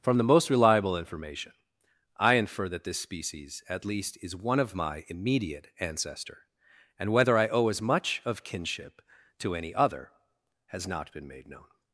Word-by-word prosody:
From 125 Hz, -1 st, +3 dB
the 120 Hz, -, +4 dB
most 165 Hz, +7 st, +6 dB
reliable 110 Hz, -7 st, +6 dB
information, 80 Hz, -3 st, -9 dB, 0.7 s
I 120 Hz, -, +7 dB
infer 105 Hz, -4 st, +1 dB
that 90 Hz, -1 st, -9 dB
this -, -, -3 dB
species 75 Hz, -2 st, -8 dB
at 90 Hz, +2 st, -6 dB
least 105 Hz, 0 st, -4 dB
is 90 Hz, -1 st, -9 dB
one 120 Hz, +8 st, -1 dB
of 125 Hz, -8 st, 0 dB
my 80 Hz, -3 st, -5 dB
immediate 90 Hz, -, -3 dB
ancestor, -, -, -6 dB, 0.5 s
and 105 Hz, +3 st, -3 dB
whether 125 Hz, 0 st, +6 dB
I 110 Hz, 0 st, +4 dB
owe 115 Hz, 0 st, +3 dB
as 110 Hz, 0 st, -2 dB
much 110 Hz, -, +1 dB
of -, -, -4 dB
kinship 85 Hz, -1 st, -7 dB, 0.4 s
to -, -, -3 dB
any 85 Hz, -1 st, -7 dB
other, -, -, +1 dB, 0.6 s
has -, -, -8 dB
not -, -, -7 dB
been 70 Hz, -2 st, -14 dB
made 65 Hz, -1 st, -18 dB
known. -, -, -19 dB
100 Hz, 170 wpm, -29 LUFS, 80-115 Hz, 0.7 s, I